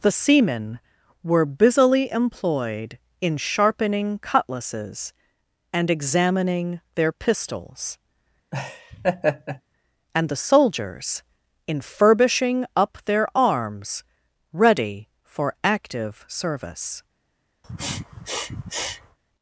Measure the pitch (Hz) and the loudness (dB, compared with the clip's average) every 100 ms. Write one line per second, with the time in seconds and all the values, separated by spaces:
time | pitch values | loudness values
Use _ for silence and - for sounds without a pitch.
0 | 208 - - 285 202 117 107 120 _ _ | 0 0 4 4 4 0 -6 -12 _ _
1 | _ _ 165 170 151 139 233 262 254 262 | _ _ 0 2 2 4 4 6 4 4
2 | 269 226 240 - 180 143 117 107 113 - | 0 -2 -2 -2 -2 0 -2 -6 -8 -14
3 | _ _ 180 151 - - 208 - 214 202 | _ _ -2 -2 -4 2 2 2 -2 -2
4 | 208 208 - 262 - 127 - 113 104 - | -4 -6 0 0 0 -8 -8 -8 -8 -10
5 | - _ _ _ _ _ _ 175 170 165 | -14 _ _ _ _ _ _ -2 0 0
6 | 139 170 180 190 185 180 175 175 _ - | 0 2 2 2 0 -2 -4 -8 _ 0
7 | 160 - - 214 - 101 - - - - | 0 0 -2 -2 -4 -10 -10 -12 -12 -12
8 | _ _ _ _ _ 135 - - - - | _ _ _ _ _ -10 -10 -16 -20 -4
9 | 185 180 - - - 135 _ _ _ _ | -4 0 -2 -2 -12 -14 _ _ _ _
10 | _ 160 165 143 - 277 262 - 101 67 | _ -2 -2 -4 4 6 6 0 -8 -10
11 | - - _ _ _ _ - 151 - - | -10 -10 _ _ _ _ -6 -6 -6 4
12 | 208 220 247 - 247 254 247 - 202 - | 6 6 4 2 0 -2 -2 0 0 -2
13 | - 208 220 - 247 135 110 104 101 - | -4 -2 0 2 2 2 -2 -8 -12 -14
14 | _ _ _ _ _ 160 226 190 107 101 | _ _ _ _ _ 4 4 4 0 -6
15 | 107 _ _ - 143 - 190 208 - 123 | -16 _ _ -4 -4 0 -2 -2 -6 -6
16 | 107 - - - 180 147 85 85 - - | -6 -8 -14 -8 -6 -6 -8 -12 -12 -14
17 | _ _ _ _ _ _ - - - - | _ _ _ _ _ _ -16 -10 -6 -6
18 | - - - - - - - - - - | -10 -14 -10 -8 -8 -10 -8 -6 -6 -10
19 | _ _ _ _ | _ _ _ _